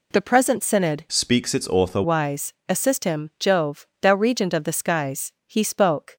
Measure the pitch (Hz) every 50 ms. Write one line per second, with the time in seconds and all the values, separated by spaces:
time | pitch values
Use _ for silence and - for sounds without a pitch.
0 | _ _ - 208 - - 240 254 262 - 247 - - - - 202 180 160 151 151
1 | - _ - - - - 120 123 - - - 131 - - 87 92 92 87 - 104
2 | 95 170 165 156 151 147 143 143 - - _ _ _ - 185 - - 269 269 -
3 | - 190 160 151 151 156 _ _ - 196 190 175 156 147 143 - - _ _ _
4 | - 190 202 196 214 240 254 - 208 180 175 160 151 170 156 - - - 170 160
5 | 143 135 135 - - - _ _ _ _ - 220 214 - - - 208 180 151 135
6 | _ - -